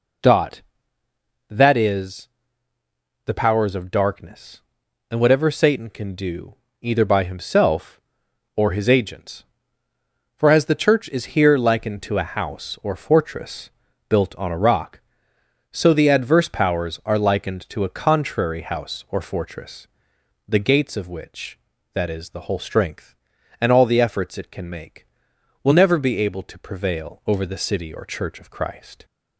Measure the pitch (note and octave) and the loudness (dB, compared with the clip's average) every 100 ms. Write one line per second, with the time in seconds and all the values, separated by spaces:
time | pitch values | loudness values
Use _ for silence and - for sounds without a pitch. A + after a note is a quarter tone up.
0 | _ _ B2+ G#2 E2 - _ _ _ _ | _ _ 4 4 2 -12 _ _ _ _
1 | _ _ _ _ _ G#2 C#3 B2+ G#2+ G2 | _ _ _ _ _ 4 4 6 0 -2
2 | F#2+ - - _ _ _ _ _ _ _ | -8 -16 -20 _ _ _ _ _ _ _
3 | _ _ - G#2+ A2+ A2 G#2 F#2 F#2 G2+ | _ _ -8 0 2 2 0 -4 -2 0
4 | G2 G2 - - - - _ _ _ _ | 0 -2 -18 -20 -20 -20 _ _ _ _
5 | _ A#2 A#2+ C3+ D#3 - D3+ C#3+ A2+ - | _ 0 4 4 2 2 0 0 -8 -10
6 | G2+ F#2 F#2+ E2+ F2 _ _ _ A#2+ A2+ | -10 -6 -6 -6 -12 _ _ _ -2 0
7 | G2+ G2 F2+ F2+ - G3 C#3 D#2 - _ | 4 2 2 -8 0 2 2 0 -6 _
8 | _ _ _ _ _ - G#2 F#2 G#2 C3 | _ _ _ _ _ -2 -2 0 2 0
9 | G#2+ - - - _ _ _ _ _ _ | 0 -14 -20 -20 _ _ _ _ _ _
10 | _ _ _ _ D3+ D#3 D3 D3+ - A3 | _ _ _ _ 4 4 2 0 2 2
11 | - C3 - D#3 D3+ C#3+ A#2 A2+ A2 G2+ | 0 -10 -4 4 4 4 2 0 -4 -10
12 | - G2+ E2 - E2+ - - - G#2 F#2 | -4 -4 -4 -6 -6 -8 -14 -10 -8 -8
13 | - D#3 - - - - - _ _ _ | 4 4 4 -14 -14 -16 -18 _ _ _
14 | _ G#2 F#2+ - F#2 E2+ A2 F#2 D#2 - | _ 0 0 -4 -6 0 2 2 -4 -18
15 | _ _ _ _ _ _ _ - E3+ D3+ | _ _ _ _ _ _ _ 2 4 6
16 | D3 C#3 B2 E3 - - F#2+ F2 E2+ - | 4 2 4 2 2 0 0 0 -4 -8
17 | - G#2+ G#2 G2+ - F#2+ - - F#2+ - | -2 0 2 0 -4 -10 -10 -6 -4 -2
18 | D#3 D#3 C#3+ - E2+ E2 F2 D#2+ D2 - | 0 0 -2 -4 -4 -4 -8 -10 -8 -16
19 | - G2 - F2+ D#2+ - - - - _ | -6 -6 -4 -6 -6 -12 -16 -20 -20 _
20 | _ _ _ _ - G#2+ G2+ C#3+ D3 G#2 | _ _ _ _ -2 0 2 0 0 -8
21 | F2+ E2+ - - - - _ _ _ G2 | -8 -12 -14 -16 -16 -18 _ _ _ -6
22 | F2 E2 E2 E2+ - A#2 - A2+ F2 - | -6 -6 -10 -14 -8 -8 0 0 0 -6
23 | _ _ _ _ _ _ A#2+ B2 A#2+ A#2 | _ _ _ _ _ _ 2 4 4 4
24 | A#2 - F2+ - - - F2 E2+ D#2 _ | 2 -2 -6 -10 -14 -14 -12 -12 -14 _
25 | _ _ _ _ _ _ C3+ D#3 F#3 E3 | _ _ _ _ _ _ 2 4 4 2
26 | C3 G2+ G#2 F#2+ - - - F#2+ F#2+ E2 | 0 -2 -2 -4 -12 -20 -14 -4 -4 -4
27 | D#2 - - G2+ F#2 F#2+ - G2 E2 D#2 | -8 -10 -4 -2 -2 -6 -4 -4 -6 -12
28 | - - F2 - - - D#2+ - - - | -12 -8 -8 -8 -20 -8 -8 -8 -20 -20
29 | - _ _ | -20 _ _